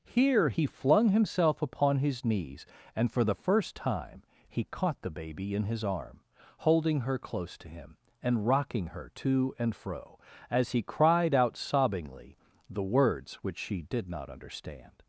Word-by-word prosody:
Here 255 -1 +4
he 160 - 0
flung 155 - +4
himself 190 -7 +3
upon 140 0 +1
his 135 -3 -1
knees, 85 - -2 0.3
and 115 0 +1
for 120 0 +2
the 105 -3 +1
first 200 - +1
time - - -5 0.2
he - - -4
caught - - -3
the - - -5
baby 80 +6 -7
in 105 - 0
his 110 +2 -3
arm, 95 - -4 0.4
holding 160 -2 +3
her 130 +2 -1
close 90 -7 -7
to 80 - -15
him, 75 -1 -15 0.2
and 120 -3 0
rocking 130 -8 +1
her 85 +1 -12
to 130 -1 +1
and 115 -2 -1
fro, - - -10 0.3
as 125 +1 +1
he 120 -2 +1
cried 165 +6 +4
out 125 -3 +4
sobbingly 95 - -2 0.3
the 100 0 -4
words 105 - +2
which - - -7
she 95 -4 -4
did 110 +5 -4
not 75 -6 -8
understand. - - -12
120 Hz, 165 wpm, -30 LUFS, 95-145 Hz, 0.4 s, Here